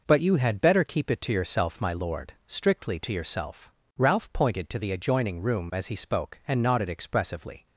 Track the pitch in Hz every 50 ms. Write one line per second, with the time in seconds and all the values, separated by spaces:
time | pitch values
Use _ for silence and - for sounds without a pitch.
0 | _ - 156 143 156 190 196 143 123 117 107 101 - 165 185 196 165 - - 156
1 | 139 - 123 - - - 110 95 90 - - - 90 85 - - - 90 85 87
2 | 87 85 80 76 69 - - _ _ - - - - 196 185 _ - - 92 82
3 | - - 104 87 80 - - - 76 - - - - - _ _ _ _ _ -
4 | 131 135 175 226 - - - - 156 123 104 98 85 - - 107 107 98 95 90
5 | - - 127 131 123 104 87 85 92 120 120 101 85 85 87 95 95 - 110 -
6 | - _ - 90 73 - - - _ - 135 123 117 123 123 120 104 90 85 -
7 | - - - 120 - - - 80 - 69 67 - _ _ _